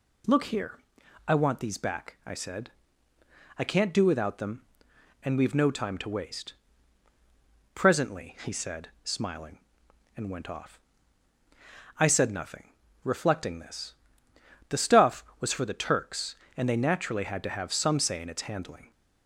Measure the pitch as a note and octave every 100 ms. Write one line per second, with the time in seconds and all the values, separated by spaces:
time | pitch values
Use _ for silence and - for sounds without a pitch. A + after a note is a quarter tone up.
0 | _ _ - C4 - G#3+ E2 - _ _
1 | - - - D3+ D3 A#2+ A2+ F#2+ G#2 F2
2 | - - - - - F#2 A#2+ _ _ _
3 | _ _ _ - - - C3+ F3 G#3 F#3+
4 | F#3 C3 G2+ - G2+ A#2+ _ _ _ _
5 | _ _ C3+ C3 B2+ C#3+ D3 C3+ G#2 F#2+
6 | G#2+ G#2 E2 - - - _ _ _ _
7 | _ _ _ _ _ _ _ - F#3+ D#3
8 | B2+ F#2 - - - G2 - E2 E2 _
9 | - - G#2 D#2+ D#2 D#2 _ _ _ _
10 | _ - G2+ F2+ E2 D#2+ - - _ _
11 | _ _ _ _ _ _ - - - -
12 | D#3 - B2 G2 D#2 - - _ _ _
13 | C3 B2 E3+ D#3 A2 E2 D#2+ - - _
14 | _ _ _ _ _ - _ C#3 - A#3
15 | C#3 - - _ - - A#2 - - C3
16 | - - - - - - B2 A#2 C#3 F3+
17 | - G#2+ G2 G2 G2 G2+ F2+ - D#3 D3+
18 | - F2 E2+ E2 - G#2 E2+ D2+ - _
19 | _ _